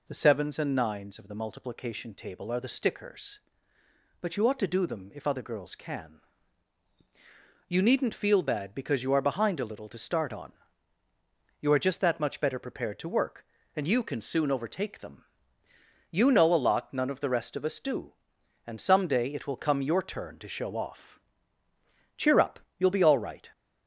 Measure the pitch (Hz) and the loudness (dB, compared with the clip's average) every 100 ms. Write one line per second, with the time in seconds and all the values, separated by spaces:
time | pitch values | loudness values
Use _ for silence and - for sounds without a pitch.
0 | _ 139 151 139 147 143 147 131 117 104 | _ 4 6 6 0 -2 0 0 0 -2
1 | 101 - 101 104 110 - 127 120 120 110 | -8 -12 -10 -6 -6 -6 -10 -6 -6 -6
2 | 117 101 104 92 101 123 101 - 190 - | -10 -10 -10 -8 -4 -4 -2 0 0 -2
3 | - - - - _ _ _ _ _ _ | -16 -10 -10 -10 _ _ _ _ _ _
4 | _ _ 170 196 226 269 170 180 170 107 | _ _ -6 2 2 2 0 0 -2 -4
5 | 95 139 151 131 117 110 90 - - 131 | -10 -4 -2 -2 -4 -6 -6 -10 -8 -10
6 | 80 78 _ _ _ _ _ _ _ _ | -10 -20 _ _ _ _ _ _ _ _
7 | _ _ - - _ _ _ 175 202 262 | _ _ -20 -20 _ _ _ 2 4 4
8 | 247 - 208 202 139 110 98 120 - 139 | 2 0 2 2 2 -2 -4 -10 -2 -2
9 | 131 139 135 151 214 156 110 104 107 120 | 2 2 2 0 0 0 -6 -8 -10 -6
10 | - 165 147 98 73 _ _ _ _ _ | -2 -2 -2 -8 -12 _ _ _ _ _
11 | _ _ _ _ _ _ 147 147 185 - | _ _ _ _ _ _ 2 4 4 2
12 | 180 - 147 - 139 123 127 - 117 101 | 0 2 -4 0 -2 -2 -8 -6 -6 -4
13 | 165 214 - - _ _ _ - 147 240 | -2 -2 -2 -6 _ _ _ -6 0 0
14 | - 123 - 165 147 131 113 - 208 - | 0 -4 0 0 0 -2 -4 -6 -6 -8
15 | 85 71 _ _ _ _ _ _ _ _ | -16 -16 _ _ _ _ _ _ _ _
16 | _ 165 254 240 165 170 117 107 - 131 | _ 2 4 6 6 6 4 2 0 -4
17 | 127 131 139 123 - 139 147 - 269 226 | -4 -2 0 0 -2 -4 -4 -4 -4 -6
18 | 73 _ _ _ _ _ - 113 - 190 | -8 _ _ _ _ _ -10 -4 4 4
19 | 175 123 127 147 - 131 151 139 139 180 | 4 0 0 -6 -6 -4 0 0 2 0
20 | 180 - 85 80 101 - 110 107 78 - | -2 -8 -10 -12 -10 -6 -4 -4 -6 -8
21 | - - _ _ _ _ _ _ _ _ | -20 -20 _ _ _ _ _ _ _ _
22 | _ - 294 240 104 - _ _ 185 190 | _ 0 4 6 4 -2 _ _ 0 4
23 | 165 135 92 76 - _ _ _ | 4 4 0 -10 -18 _ _ _